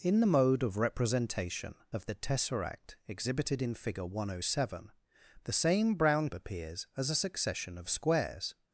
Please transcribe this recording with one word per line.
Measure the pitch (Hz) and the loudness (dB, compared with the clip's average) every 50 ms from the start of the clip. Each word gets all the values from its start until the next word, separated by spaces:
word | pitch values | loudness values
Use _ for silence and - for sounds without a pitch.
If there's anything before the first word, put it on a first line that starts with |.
| - | 2
In | 175 202 220 | 4 4 4
the | 226 208 165 | 6 6 6
mode | 135 131 131 131 123 127 | 6 6 6 4 4 2
of | 110 95 | -2 0
representation | 104 113 113 - - 123 110 123 123 120 113 - 107 92 87 - - - - - _ _ _ | 0 0 0 0 0 2 2 2 2 0 0 -2 -2 -2 -4 -6 -8 -8 -10 -12 _ _ _
of | - 107 - | -8 -6 -6
the | - 104 | -6 -8
tesseract | - - - 139 127 - - 135 107 87 - - _ _ - - _ _ | -6 -2 -2 0 2 2 0 0 -2 -2 -4 -6 _ _ -20 -20 _ _
exhibited | - 104 95 - 120 127 139 147 - 139 127 | -12 -8 -4 -2 -2 -2 -2 0 -2 -2 -2
in | 131 120 117 | -2 -4 -4
figure | - - 117 98 104 90 | -4 -6 -6 -6 -6 -8
one | 90 95 110 104 101 | -6 -4 -4 -4 -4
hundred | 95 90 90 | -4 -2 0
seven, | - - 147 131 107 92 85 - - - _ _ _ _ _ - - - - _ | 0 2 0 0 -2 -4 -12 -12 -16 -20 _ _ _ _ _ -20 -20 -20 -12 _
the | - | 0
same | - - - 165 180 208 220 226 214 | 2 2 4 4 4 4 2 0 2
brown | 165 160 151 151 151 156 147 - | 4 4 4 4 4 0 -2 -4
appears | 90 _ - 101 85 80 80 82 87 - _ _ | -6 _ -6 -6 -6 -6 -8 -8 -10 -12 _ _
as | - 131 135 | -2 -2 0
a | 156 | 2
succession | - - 185 - - - 107 - - - 92 87 | 0 0 0 0 0 0 0 -2 -4 -8 -8 -10
of | 87 85 - | -8 -2 -2
squares. | - - - 156 165 156 107 69 - - - - - _ _ _ | -2 0 2 2 2 2 0 -2 -6 -8 -10 -10 -10 _ _ _